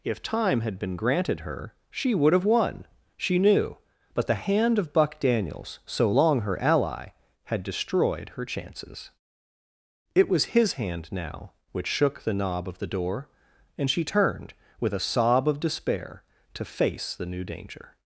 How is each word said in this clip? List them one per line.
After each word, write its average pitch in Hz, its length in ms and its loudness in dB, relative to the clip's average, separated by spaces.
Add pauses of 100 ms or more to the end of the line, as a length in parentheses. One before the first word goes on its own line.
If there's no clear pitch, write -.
If 113 200 -4
time 202 380 2
had 104 180 -4
been 92 160 -2
granted 113 460 0
her 78 320 -8 (160)
she - 260 -2
would 151 180 6
have 180 120 2
won, 208 420 0 (300)
she - 200 0
knew, 190 400 4 (380)
but - 140 0
the 113 60 2
hand 220 440 2
of 170 140 -2
Buck 151 260 2
Daniels, 117 680 -2
so 110 260 2
long 135 320 4
her 98 180 -2
ally, 98 500 0 (360)
had 98 180 -4
destroyed 95 680 -2
her 123 160 -10
chances. - 680 -12 (1040)
It 185 140 6
was 180 280 2
his 233 160 4
hand 87 400 -4
now 87 400 -6 (180)
which - 160 -4
shook - 360 0
the 110 100 -2
knob 92 340 -2
of 90 120 -10
the 98 80 -6
door, 92 420 -4 (500)
and 135 100 0
she - 140 0
turned 170 520 -2 (260)
with 107 120 0
a 98 140 -4
sob 123 400 2
of 147 140 0
despair - 640 -4 (300)
to 113 100 -6
face - 500 -2
the 90 120 -6
new 90 180 -4
danger. - 500 -12 (180)